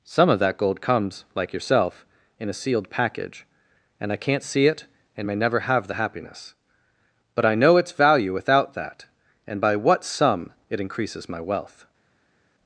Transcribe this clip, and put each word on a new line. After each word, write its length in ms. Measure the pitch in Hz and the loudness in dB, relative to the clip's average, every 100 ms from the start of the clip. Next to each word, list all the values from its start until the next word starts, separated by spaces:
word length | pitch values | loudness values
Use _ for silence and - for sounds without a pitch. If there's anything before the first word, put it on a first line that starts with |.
Some 260 | - - 175 | -2 2 4
of 100 | 104 | 4
that 180 | 98 - | 2 2
gold 240 | 98 95 | -2 0
comes, 440 | - 123 98 - _ | 0 0 0 -6 _
like 180 | - 90 | -6 -6
yourself, 520 | 90 - 127 90 - _ _ _ _ | -6 0 2 2 -4 _ _ _ _
in 100 | 107 | -8
a 40 | |
sealed 360 | 92 135 117 95 | -6 -2 -2 -2
package, 560 | - 120 - - - _ _ _ _ _ _ | -4 -4 -4 -12 -14 _ _ _ _ _ _
and 120 | 104 | -6
I 40 | |
can't 280 | 104 - 139 | -4 -4 -4
see 240 | - 139 139 | -2 2 2
it 180 | 156 - _ _ - | 0 -14 _ _ -10
and 100 | |
may 100 | 107 | -6
never 260 | 104 117 113 | -2 0 -2
have 260 | 127 127 98 | 0 -2 -2
the 80 | |
happiness; 600 | 98 110 85 78 - - _ _ _ _ _ _ _ _ | -6 -6 -6 -16 -20 -20 _ _ _ _ _ _ _ _
but 120 | - | 0
I 100 | 110 110 | 0 4
know 220 | 143 175 | 6 4
its 140 | 175 | 2
value 420 | - 143 151 95 | 2 4 4 2
without 400 | 92 - 135 - | -2 2 2 2
that, 320 | - 76 - - _ _ _ - | -8 -10 -12 -20 _ _ _ -10
and 140 | 104 | -2
by 140 | 107 104 | 0 2
what 280 | 120 180 | 2 2
sum 480 | - - 143 92 82 _ _ | -2 0 2 2 -6 _ _
it 100 | 104 | -6
increases 500 | 95 - 101 92 - | -6 -6 -6 -8 -12
my 100 | 85 | -10
wealth. 480 | 82 98 - _ _ _ _ _ _ _ _ _ | -4 -6 -6 _ _ _ _ _ _ _ _ _